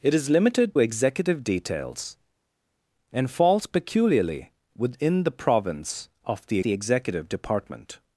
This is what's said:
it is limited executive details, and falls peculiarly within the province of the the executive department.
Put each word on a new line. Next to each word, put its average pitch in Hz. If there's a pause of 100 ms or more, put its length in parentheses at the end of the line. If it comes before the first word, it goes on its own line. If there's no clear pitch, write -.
it 143
is 143
limited 214
executive 131
details, 82 (960)
and 127
falls 180
peculiarly 143 (240)
within 147
the 165
province 95 (160)
of -
the 104
the 101
executive 104
department. - (160)